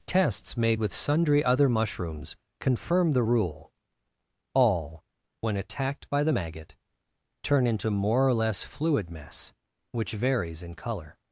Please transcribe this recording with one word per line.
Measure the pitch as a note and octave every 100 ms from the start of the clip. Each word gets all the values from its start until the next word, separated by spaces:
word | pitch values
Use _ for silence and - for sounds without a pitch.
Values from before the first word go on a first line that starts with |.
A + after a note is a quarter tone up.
Tests | - F#3 D#3 - - B2
made | A2+ A2
with | G#2+
sundry | - - D#3 D#3+ D3
other | B2 B2+ C#3
mushrooms | A2+ A2 - E2+ D#2 D2+ - _ _
confirm | C3 B2 - F3+ F3
the | C3
rule: | A2+ A#2+ F2+ D2+ - _ _ _ _ _ _ _ _
all, | C#3 A#2+ F2 D#2+ D#2 _ _ _ _
when | A2+ G2+
attacked | - - C3+ C#3+ -
by | C#3+
the | D3+
maggot, | A#2 E2 D#2+ - - _ _ _ _ _ _
turn | - C#3+ B2
into | A2 A2+
more | G2+ G2+ A#2+ C3+
or |
less | A#2 A2 G#2
fluid | - - D#3+ C3+ E2+
mess, | D#2+ C#2+ - - _ _ _ _
which | A#2+ A2
varies | G#2 B2+ B2+ E2+ D#2+
in | E2+
color. | E2+ A#2+ G2+ D#2 - _